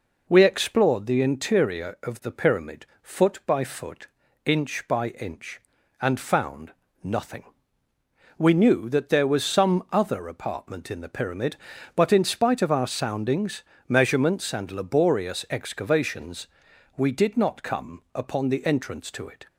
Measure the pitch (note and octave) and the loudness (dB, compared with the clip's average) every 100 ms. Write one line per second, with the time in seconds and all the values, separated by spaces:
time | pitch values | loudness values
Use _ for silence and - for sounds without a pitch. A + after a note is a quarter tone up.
0 | _ _ _ F3 F#3+ - - A3+ F#3+ A2 | _ _ _ 8 8 4 -2 2 4 2
1 | G#2 B2+ C3 C3+ - G#3+ B2 E2+ F2 - | 0 2 2 0 0 2 2 -2 -8 -8
2 | - A2+ B2+ - D#3+ G2+ D2+ D#2 - _ | -10 -8 -12 0 0 0 -4 -16 -20 _
3 | - - F#3+ F#3+ - C#3+ B2+ - D#2+ D#2 | -20 2 2 2 -2 -2 -2 -8 -12 -14
4 | - _ _ _ - D#3 C#3+ - - A#2+ | -20 _ _ _ 0 0 -2 -8 -4 -4
5 | A#2 - G#2 - - - _ _ _ _ | -4 -6 -10 -10 -16 -18 _ _ _ _
6 | C3 C3 - E3+ D#2+ C#2 D#2+ _ _ _ | -4 -4 0 0 0 -10 -18 _ _ _
7 | F2+ G#2+ - A2 - _ _ _ _ _ | -6 -6 -6 -18 -18 _ _ _ _ _
8 | _ _ _ _ E3 E3+ A#3 A#2+ A2+ C#3+ | _ _ _ _ 4 6 6 4 0 -2
9 | - D3+ C#3 C#3+ - - F#3+ F3+ - F#3+ | 2 2 4 2 2 2 4 2 0 0
10 | G#3+ G2+ E2+ E2+ - D#2+ - F#2+ - F2+ | 0 -4 -8 -10 -8 -8 -10 -12 -10 -10
11 | E2+ - G#2 F2+ C3+ - - - - - | -10 -6 -6 -4 -6 -8 -20 -20 -6 0
12 | E3+ G3+ F3+ - A#3 B3+ E3 C#3+ B2+ - | 4 4 4 0 0 2 0 0 -2 -4
13 | A#2+ G#2+ G#2+ D3+ G#3 - _ _ _ B2+ | -4 -4 -2 -2 -2 -8 _ _ _ 2
14 | B2+ C#3 D3 F#3+ - A2+ F#2+ G2 F#2+ C#3+ | 4 2 2 0 -6 -8 -8 -10 -2 2
15 | F3 A#2 F2+ F#2 - B2 - - G#2 D#3 | 2 0 -4 -8 -6 -8 -8 -10 0 0
16 | C#3 - D#2+ F2 - _ _ _ _ - | 0 -8 -12 -14 -16 _ _ _ _ -2
17 | C3+ C3 G#3+ A#3+ F#3+ - - - - F2 | -2 2 0 2 0 -2 -8 -8 -8 -18
18 | _ - B2+ C#3 C3+ C3 E3 C#3+ - F2 | _ -10 -6 -4 -2 -2 0 -2 -4 -12
19 | - - F#2+ - - | -12 -14 -14 -16 -20